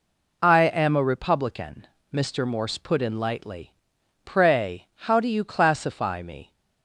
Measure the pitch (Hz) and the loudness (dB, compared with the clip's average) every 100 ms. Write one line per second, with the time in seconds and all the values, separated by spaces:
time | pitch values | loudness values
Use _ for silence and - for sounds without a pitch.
0 | _ _ _ _ 175 165 165 - 151 147 | _ _ _ _ 6 6 6 2 0 2
1 | 131 127 - 156 127 - 80 - - _ | 0 -2 -2 -2 -2 -8 -12 -14 -20 _
2 | _ 139 135 - 123 113 110 - - 151 | _ -6 -4 -4 -4 -4 -6 -8 -4 -2
3 | 120 110 113 117 - 90 76 _ _ _ | -2 -4 -6 -6 -10 -16 -16 _ _ _
4 | _ _ - 190 175 135 98 87 _ _ | _ _ -4 4 4 4 -2 -8 _ _
5 | - 226 240 214 - - 160 156 139 - | -2 0 0 -4 -4 2 2 2 -6 -6
6 | 101 90 87 71 - _ _ _ | -6 -6 -12 -16 -18 _ _ _